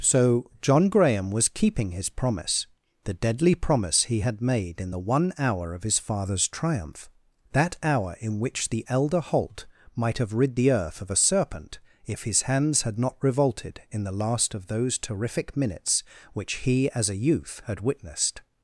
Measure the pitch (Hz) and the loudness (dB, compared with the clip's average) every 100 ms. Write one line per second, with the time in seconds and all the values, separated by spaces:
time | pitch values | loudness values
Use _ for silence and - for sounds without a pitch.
0 | - 131 123 120 - - - 139 196 208 | 4 6 6 4 0 -4 4 4 6 6
1 | 165 104 95 107 - - 220 214 98 87 | 4 2 0 0 0 2 2 2 -4 -4
2 | - - 127 98 73 - - _ _ _ | -6 -2 -2 -2 -2 -4 -4 _ _ _
3 | - 90 117 117 170 175 - 139 90 - | -8 -2 -2 4 4 4 2 2 2 0
4 | - 113 117 107 123 123 90 85 92 90 | 0 0 0 0 0 0 -2 -6 -6 -6
5 | 95 135 180 - 131 95 85 87 107 - | 0 2 2 0 -2 0 -4 -6 -2 -2
6 | - 104 95 95 - - 165 139 76 - | -2 -2 0 -2 -2 -2 -2 -2 -4 -14
7 | - _ _ _ _ 131 170 - 156 135 | -20 _ _ _ _ 2 2 0 0 0
8 | 92 85 110 104 123 - - 113 - 131 | 0 -6 -4 -2 -4 -4 -4 -4 0 0
9 | 147 175 - 147 85 - - _ - - | 2 0 2 0 0 -10 -18 _ -10 -2
10 | 117 110 110 110 135 123 127 120 80 - | -2 0 -2 2 2 4 4 4 0 -8
11 | 92 98 - 190 165 80 - - - _ | -4 2 2 2 0 -6 -12 -18 -20 _
12 | - 104 117 98 - 135 151 143 120 107 | -8 -6 -2 -2 0 2 2 2 -2 -2
13 | 127 - 135 123 139 - 95 - - 107 | -4 0 0 2 2 0 -10 -14 -8 -6
14 | 98 98 107 120 - 107 92 107 127 - | -4 -2 -2 0 -2 -4 -6 -2 -2 -4
15 | - 98 120 - 156 139 127 85 - - | -6 -6 -4 -4 -4 -2 -2 -2 -2 -2
16 | - - - 107 95 - 131 127 135 123 | -4 -20 -12 -10 -6 -4 0 2 2 0
17 | 104 98 127 120 71 - - 92 107 - | -2 0 0 0 -2 -14 -8 -4 -4 -4
18 | 82 71 - - _ _ | -10 -4 -4 -4 _ _